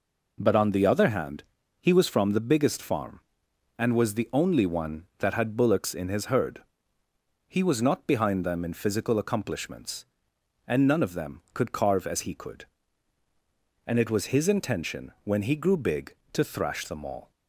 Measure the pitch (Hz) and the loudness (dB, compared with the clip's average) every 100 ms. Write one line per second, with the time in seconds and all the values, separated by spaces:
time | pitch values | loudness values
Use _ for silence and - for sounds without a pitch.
0 | _ _ _ - 107 107 104 98 95 156 | _ _ _ 0 2 4 4 4 4 4
1 | 196 101 76 73 _ _ _ _ 175 180 | 2 0 -6 -10 _ _ _ _ 4 4
2 | - 117 101 104 117 156 143 - - 80 | 4 2 2 0 2 2 2 -2 -6 -6
3 | 60 - _ _ _ _ _ - 120 117 | -6 -16 _ _ _ _ _ -2 0 2
4 | 117 104 117 131 180 156 92 82 78 78 | 2 0 -2 0 2 2 2 0 -4 -8
5 | - _ 101 113 113 107 120 95 - 73 | -14 _ -4 -2 -2 2 2 2 0 -8
6 | 90 104 - 127 67 - _ _ _ _ | -6 -6 -2 -2 -2 -8 _ _ _ _
7 | _ _ _ _ _ 185 185 120 123 - | _ _ _ _ _ -2 0 2 0 0
8 | - 127 107 95 90 87 87 87 107 104 | -2 2 2 2 -2 -2 -4 -4 -2 -2
9 | - 107 - 117 98 78 - 60 - - | 0 -2 0 -4 -4 -8 -10 -12 -12 -14
10 | - _ _ _ _ _ - 123 139 160 | -16 _ _ _ _ _ -2 2 4 4
11 | 107 87 76 67 _ - 120 - 104 98 | 0 -2 -8 -12 _ -4 -4 2 2 2
12 | 80 87 104 - - 55 - _ _ _ | 0 -6 -6 -10 -14 -16 -20 _ _ _
13 | _ _ _ _ _ _ _ _ - 117 | _ _ _ _ _ _ _ _ -2 0
14 | 113 110 - 135 165 208 - 95 80 69 | 2 0 0 0 2 0 -2 -4 -4 -10
15 | 65 _ - 104 101 151 160 190 107 73 | -14 _ -2 -2 0 0 2 2 0 -2
16 | 69 _ _ - 151 - 78 - - 76 | -6 _ _ -4 -2 -2 -4 -4 -8 -8
17 | 71 64 - _ | -8 -12 -16 _